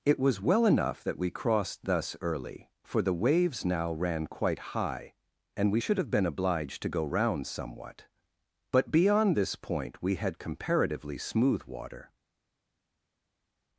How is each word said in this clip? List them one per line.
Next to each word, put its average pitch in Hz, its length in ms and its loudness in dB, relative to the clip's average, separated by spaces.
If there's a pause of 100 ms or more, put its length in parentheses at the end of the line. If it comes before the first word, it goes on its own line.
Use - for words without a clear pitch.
It 147 160 4
was 127 220 2
well 196 240 4
enough 104 400 2
that 90 160 -4
we 90 100 0
crossed - 560 -2
thus 87 360 0
early, 65 500 -4 (140)
for 110 180 0
the 92 100 2
waves 139 520 2
now 85 260 2
ran 80 360 0
quite - 440 -2
high, 82 440 -6 (420)
and 101 160 2
we 113 80 2
should 196 180 0
have 143 140 -2
been 98 160 2
obliged 85 560 -2
to 98 80 -2
go 80 160 0
round 87 420 0
somewhat, 60 560 -12 (680)
but 127 200 2
beyond 196 460 4
this 98 180 0
point 67 460 -6
we 95 140 2
had 92 220 -4
comparatively 76 800 -2
smooth 113 460 0
water. 60 460 -12 (1700)